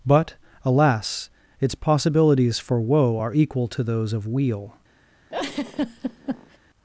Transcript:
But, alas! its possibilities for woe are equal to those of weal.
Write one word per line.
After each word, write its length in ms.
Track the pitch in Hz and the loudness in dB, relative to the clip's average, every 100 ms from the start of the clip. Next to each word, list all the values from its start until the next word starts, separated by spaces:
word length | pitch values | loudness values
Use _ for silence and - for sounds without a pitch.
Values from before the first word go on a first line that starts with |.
But, 280 | 123 147 160 - - - | 4 2 2 -10 -20 -6
alas! 640 | 131 131 151 113 - - - _ _ _ | 0 4 4 2 -4 -12 -14 _ _ _
its 160 | 135 | -4
possibilities 800 | - - 151 170 156 156 139 120 113 | -2 0 0 2 4 4 4 2 0
for 240 | - 123 | -2 -2
woe 380 | 113 151 127 113 | 2 2 2 0
are 160 | 113 | -2
equal 340 | 151 151 127 120 | 0 0 0 -4
to 160 | - | -4
those 300 | 113 113 110 | -2 -2 -2
of 120 | 113 107 | -4 -4
weal. 520 | 131 135 104 101 - _ _ _ _ _ - 277 - - - 254 - - - - - - _ _ _ | -2 -2 -4 -8 -20 _ _ _ _ _ -8 -6 -6 -8 -6 -6 -6 -12 -10 -10 -10 -12 _ _ _